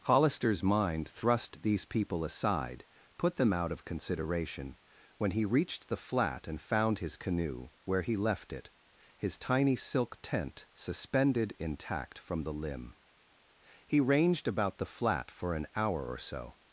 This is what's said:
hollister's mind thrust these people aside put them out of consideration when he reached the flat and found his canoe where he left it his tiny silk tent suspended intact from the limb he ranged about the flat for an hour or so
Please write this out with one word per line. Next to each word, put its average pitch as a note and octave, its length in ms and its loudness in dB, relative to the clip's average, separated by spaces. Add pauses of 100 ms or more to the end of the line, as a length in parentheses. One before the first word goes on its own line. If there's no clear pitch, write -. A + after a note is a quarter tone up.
hollister's B2 580 4
mind F#2+ 440 2
thrust - 540 -2
these G#2+ 240 0
people F#2+ 380 -2
aside D2+ 640 -2 (340)
put F3 180 0
them A#2+ 160 4
out F2 180 0
of D#2+ 140 -6
consideration D#2+ 920 -4 (400)
when G#2 140 0
he A2 120 0
reached B2+ 440 0
the A2+ 80 -2
flat G2+ 520 -2
and D#2+ 100 -4
found A2 420 2
his E2 180 -6
canoe D#2+ 500 -2 (160)
where F#2 160 2
he G#2 160 -2
left G2+ 380 -2
it B1+ 160 -12 (480)
his G2 180 -2
tiny C3 400 2
silk - 460 -2
tent D#2 500 -4
suspended A#2+ 880 0
intact D2+ 600 -6
from E2 280 -4
the D2+ 80 -2
limb C#2 420 -6 (920)
he D3 140 2
ranged D3 480 4
about G2+ 320 0
the F#2+ 60 -2
flat G2 460 -2
for F2 220 -4
an D#2 220 -2
hour F#2+ 320 -2
or B1+ 120 -6
so A#1+ 360 -10 (180)